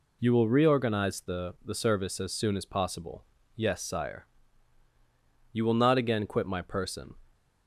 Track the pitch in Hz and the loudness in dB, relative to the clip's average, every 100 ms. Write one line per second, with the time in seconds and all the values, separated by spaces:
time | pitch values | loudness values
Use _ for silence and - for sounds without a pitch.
0 | _ _ 120 120 110 131 156 139 123 104 | _ _ 2 4 6 6 6 4 2 0
1 | 98 - - 90 90 - 113 104 117 104 | -2 -4 -8 -6 -6 -10 -10 -2 0 0
2 | 92 - 95 - 110 98 - 98 92 - | -2 -4 -6 -2 0 -2 -4 -4 -2 -4
3 | 82 - _ _ _ - 110 87 - 87 | -12 -14 _ _ _ -4 -2 -2 -6 -6
4 | 67 - - _ _ _ _ _ _ _ | -6 -10 -18 _ _ _ _ _ _ _
5 | _ _ _ _ _ 110 113 113 123 127 | _ _ _ _ _ -2 2 4 6 4
6 | 117 110 104 117 95 92 - 98 92 - | 2 -2 0 -2 -2 -4 -4 -6 -6 -8
7 | 67 - - _ _ _ | -14 -18 -20 _ _ _